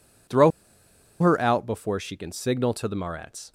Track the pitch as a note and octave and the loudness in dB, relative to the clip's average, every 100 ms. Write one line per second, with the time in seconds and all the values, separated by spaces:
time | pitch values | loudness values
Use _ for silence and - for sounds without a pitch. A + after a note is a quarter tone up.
0 | _ _ _ B2+ D3+ - _ _ _ _ | _ _ _ 6 6 4 _ _ _ _
1 | _ _ F3 D#3+ A#2+ A#2+ A#2 G#2+ A2 G2 | _ _ 2 4 2 0 -2 -6 -4 -6
2 | - F#2+ - - B2 B2+ B2 A2+ A2+ G2+ | -6 -12 -12 -6 -4 0 -2 -2 -6 -6
3 | F2 E2 - - - | -6 -10 -12 -18 -18